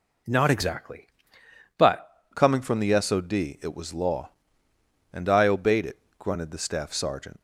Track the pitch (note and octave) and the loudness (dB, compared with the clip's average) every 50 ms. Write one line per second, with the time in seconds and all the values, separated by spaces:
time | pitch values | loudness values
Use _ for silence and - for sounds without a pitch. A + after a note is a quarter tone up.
0 | _ _ _ _ _ A2+ A#2+ B2+ C#3 D3 C3 G2 F#2 F2 D#2 - - - - - | _ _ _ _ _ 0 2 2 4 4 2 2 0 -4 -4 -6 -12 -16 -20 -20
1 | - _ _ _ _ _ _ - _ - - - - _ _ - D#3+ A2+ - - | -20 _ _ _ _ _ _ -20 _ -20 -20 -20 -20 _ _ 4 4 4 4 2
2 | - - _ _ _ _ _ - C#3+ C#3 C3+ C3 B2+ - A#2+ A2 G#2+ G2+ G#2 G#2 | -10 -20 _ _ _ _ _ 4 4 4 4 2 0 -2 -2 0 2 2 2 2
3 | G2 - G#2 F#2+ F2+ F2 G#2 G2+ E2+ C#2+ C#2+ _ - E2+ - - E2 D#2+ E2 E2 | 2 2 -2 -2 -2 -2 -4 -4 -4 -4 -8 _ -10 -10 -8 -8 -14 -10 -8 -4
4 | F2 F2+ D#2+ C2 C#2+ - _ _ _ _ _ _ _ _ _ _ _ _ _ _ | -2 -2 -2 -4 -10 -16 _ _ _ _ _ _ _ _ _ _ _ _ _ _
5 | _ _ - F2+ F2+ F#2+ G2 G#2 G#2 G2+ G2+ F#2+ F#2 G#2+ G#2+ A2+ F2 B1+ - _ | _ _ -12 -6 0 2 4 4 4 4 2 2 2 2 2 2 0 -6 -12 _
6 | _ _ _ _ - G2+ F2+ E2+ E2 D#2 D#2+ - - - F2 D#2+ D2 - - - | _ _ _ _ -6 -4 -4 -4 -6 -8 -8 -10 -8 -6 -6 -6 -6 -6 -8 -6
7 | - D2+ C#2 C2+ - E2+ - - | -6 -6 -6 -8 -12 -16 -20 -20